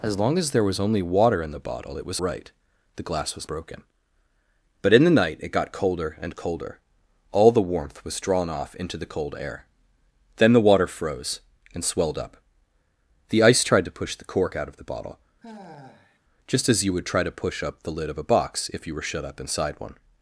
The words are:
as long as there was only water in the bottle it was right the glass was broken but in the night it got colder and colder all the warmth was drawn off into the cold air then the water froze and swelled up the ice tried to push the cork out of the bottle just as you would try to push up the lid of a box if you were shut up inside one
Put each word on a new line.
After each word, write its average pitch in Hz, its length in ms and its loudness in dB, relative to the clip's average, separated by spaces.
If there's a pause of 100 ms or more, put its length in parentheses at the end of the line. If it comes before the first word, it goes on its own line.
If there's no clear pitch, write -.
as 104 140 -4
long 120 220 0
as 160 100 -2
there 117 140 2
was 95 160 0
only 101 240 0
water 95 400 4
in 78 80 -8
the 78 80 -12
bottle - 360 -10
it 71 120 -10
was 92 120 -6
right 85 360 -6 (420)
the - 80 -12
glass 76 320 -6
was - 140 -14
broken - 360 -12 (960)
but 101 120 6
in 131 120 8
the 175 120 6
night 82 220 2
it 82 140 -10
got 82 180 0
colder 85 500 -2
and 85 140 -8
colder - 460 -8 (500)
all 107 220 8
the 120 80 4
warmth 87 420 -4
was - 160 -10
drawn 90 300 0
off 71 260 -8
into 90 220 -8
the 78 80 -8
cold 73 340 -8
air - 260 -10 (720)
then 113 160 6
the 117 160 8
water 95 200 8
froze 71 520 -8 (340)
and - 120 -8
swelled 78 340 -2
up 58 160 -12 (920)
the 110 120 2
ice 120 220 8
tried 98 220 2
to 82 80 -10
push - 240 -10
the - 80 -20
cork - 320 -2
out 73 120 -6
of - 100 -18
the - 60 -20
bottle - 360 -10 (1300)
just - 240 -2
as 101 140 2
you 98 100 0
would 87 120 -4
try 90 180 -2
to 85 80 -4
push - 300 -6
up 76 200 -10
the 85 100 -10
lid 78 160 -6
of 76 100 -8
a 76 60 -10
box - 480 0
if - 160 -10
you 78 60 -8
were 76 160 -8
shut 76 160 -8
up 69 160 -14
inside 73 380 -6
one 57 180 -14 (240)